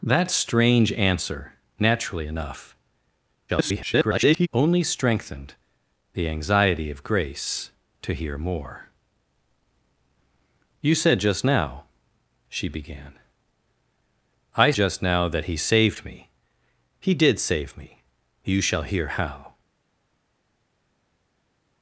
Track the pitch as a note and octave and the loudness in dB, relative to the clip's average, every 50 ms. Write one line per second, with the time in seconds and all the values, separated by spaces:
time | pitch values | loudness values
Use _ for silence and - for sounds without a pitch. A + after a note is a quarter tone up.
0 | - A2+ B2 D#3+ F3+ F3+ - - - - - A#2 A#2 A#2+ B2 A#2+ A2+ G2 - - | 2 2 2 2 2 0 -2 -4 -2 0 2 4 4 6 6 4 4 2 2 2
1 | G2+ F#2+ F#2 E2+ - - - C#2 C#2+ - _ _ _ _ _ _ G#2 A2 A#2 A#2 | 2 2 2 0 -2 -6 -8 -8 -10 -14 _ _ _ _ _ _ 2 2 2 0
2 | - - F#2+ E2+ D#2 D2+ D#2 D#2+ D2+ C#2 - - - - _ _ _ _ _ _ | -4 -8 -6 -6 -6 -4 -6 -6 -6 -8 -10 -14 -18 -20 _ _ _ _ _ _
3 | _ _ _ _ _ _ _ _ _ _ F2+ E2+ - - F#2+ - - - - C3+ | _ _ _ _ _ _ _ _ _ _ -2 -2 0 -2 -4 -6 -4 0 0 2
4 | - A2 F2+ - - C#3+ D#3+ - F3 - - A#2 C#3+ E3 F3 F3 E3 - - - | 2 2 0 2 4 4 4 4 0 0 2 2 2 4 2 2 0 -2 -2 0
5 | - B2 A2+ G2+ - - D#2 C#2 C2+ C2+ - _ _ _ _ _ _ _ _ _ | 2 2 2 0 -2 -8 -12 -12 -12 -16 -18 _ _ _ _ _ _ _ _ _
6 | _ _ _ F#2 E2+ D#2+ D#2 D#2 D2 F2 G#2 G2+ G2+ G2 F2 D#2 D#2 D2+ C#2+ - | _ _ _ -4 -2 -2 -2 -4 -2 2 4 4 4 4 2 0 -4 -8 -8 -10
7 | _ - A2 G2 D#2+ C#2 C2+ - - - - - - - _ _ _ _ _ _ | _ -2 -2 0 -2 -2 -8 -10 -10 -8 -8 -10 -10 -14 _ _ _ _ _ _
8 | - - E2 C#2 D#2 D2+ C#2+ C#2+ D#2+ F2+ F2+ D#2+ C#2+ C#2 - - - _ _ _ | -6 -6 -6 -4 -4 -6 -6 -4 -4 -4 -4 -4 -6 -10 -14 -18 -20 _ _ _
9 | _ _ _ _ _ _ _ _ _ _ _ _ _ _ _ _ _ _ _ _ | _ _ _ _ _ _ _ _ _ _ _ _ _ _ _ _ _ _ _ _
10 | _ _ _ _ _ _ _ _ _ _ _ _ _ _ _ _ - D3 D#3+ D#3+ | _ _ _ _ _ _ _ _ _ _ _ _ _ _ _ _ 0 0 0 4
11 | - E3+ C3 F#2+ G2+ G#2 F#2+ - - C3 C#3 A2 D#2 C2+ B1+ C#2 - _ _ _ | 4 2 4 4 2 0 0 2 2 2 2 2 0 -2 -6 -14 -18 _ _ _
12 | _ _ _ _ _ _ _ _ _ _ - - - E2+ D2 D#2 D2 - - C#2 | _ _ _ _ _ _ _ _ _ _ -10 -6 -6 -6 -6 -8 -10 -10 -14 -14
13 | C#2 C2+ - _ _ _ _ _ _ _ _ _ _ _ _ _ _ _ _ _ | -16 -18 -20 _ _ _ _ _ _ _ _ _ _ _ _ _ _ _ _ _
14 | _ _ _ _ _ _ _ _ _ _ _ - A#2 D3 C3+ G2+ G2+ F#2 - - | _ _ _ _ _ _ _ _ _ _ _ 4 4 4 6 2 2 0 0 -2
15 | - F2+ F2+ F2+ F2 E2+ D#2+ D#2+ D#2 - E2+ D#2+ - - A2+ A2 A2 G#2 - - | 0 0 2 2 2 0 -2 -4 -4 -2 -4 -4 0 2 4 4 4 4 0 -4
16 | - F#2 F#2 - - _ _ _ _ _ _ _ _ _ _ _ _ _ _ _ | -14 -16 -16 -16 -20 _ _ _ _ _ _ _ _ _ _ _ _ _ _ _
17 | - F#3+ F#3 C3+ D#3+ C#3+ A2 F2+ - - F2+ D#2 D2 C#2 - - C#2+ - - _ | -2 -2 2 4 4 4 4 2 -2 -2 -2 -4 -4 -8 -12 -16 -18 -18 -20 _
18 | _ _ _ _ _ _ _ _ _ - F#2 G2 F2+ - - E2 D#2 - G2+ F2+ | _ _ _ _ _ _ _ _ _ 0 0 0 0 0 -2 -2 -4 -4 -4 -4
19 | D#2 D2 - - F2 D2 C#2 - - - _ _ _ _ _ _ _ _ _ _ | -4 -4 -4 -4 -4 -6 -6 -14 -18 -20 _ _ _ _ _ _ _ _ _ _
20 | _ _ _ _ _ _ _ _ _ _ _ _ _ _ _ _ _ _ _ _ | _ _ _ _ _ _ _ _ _ _ _ _ _ _ _ _ _ _ _ _
21 | _ _ _ _ _ _ _ _ _ _ _ _ _ _ _ _ | _ _ _ _ _ _ _ _ _ _ _ _ _ _ _ _